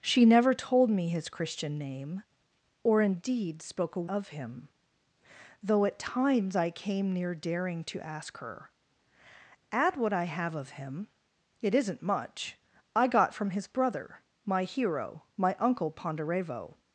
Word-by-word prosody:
She 245 -2 +7
never 235 +3 +9
told 255 0 +4
me 185 -6 +1
his 165 -2 -3
christian 160 -2 -5
name 145 +6 -8 0.6
or 215 -2 +5
indeed 190 -4 -1
spoke 175 -2 -5
a 175 -2 -4
of 200 +1 -4
him; 125 -5 -11 0.9
though 205 0 +4
at - - -4
times 245 -7 +1
I 170 -2 +2
came 195 +2 -3
near 180 0 -2
daring 170 +1 -4
to - - -8
ask 155 +1 -10
her: - - -12 1.0
add 360 -1 +3
what 220 -4 0
I 175 -3 +1
have 170 -1 -4
of 140 -1 -9
him, 140 +9 -9 0.6
it 205 - +1
isn't 275 +2 +1
much, - - -3 0.4
I 240 +3 +6
got 245 -2 +5
from 210 -2 -3
his 200 0 -4
brother, 260 +2 -2 0.2
my 190 -2 +1
hero, 185 -6 -3 0.2
my 185 0 +2
uncle 230 -9 +1
Ponderevo. 165 +2 -5
185 Hz, 150 wpm, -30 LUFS, 165-215 Hz, 1.0 s, never